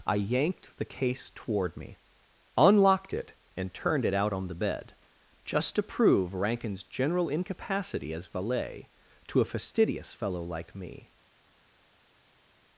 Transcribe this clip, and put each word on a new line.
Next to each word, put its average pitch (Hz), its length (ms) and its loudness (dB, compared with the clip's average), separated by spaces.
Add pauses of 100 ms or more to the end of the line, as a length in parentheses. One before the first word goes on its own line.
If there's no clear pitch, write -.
I 98 100 2
yanked 123 600 -2
the - 80 -4
case - 440 -4
toward 98 480 -2
me, - 200 -12 (600)
unlocked 190 560 6
it, - 220 -6 (200)
and 92 160 -4
turned - 320 0
it 98 120 2
out 101 180 0
on 95 140 -4
the 87 80 -6
bed, 85 380 -4 (520)
just - 300 -2
to 202 80 2
prove 110 500 4
Rankin's 101 500 -2
general 170 460 -2
incapacity 175 800 -4
as 85 140 -6
valet 92 640 -4 (380)
to 127 140 4
a 113 40 4
fastidious - 680 0
fellow 92 300 -4
like 85 320 -8
me. - 380 -12 (1700)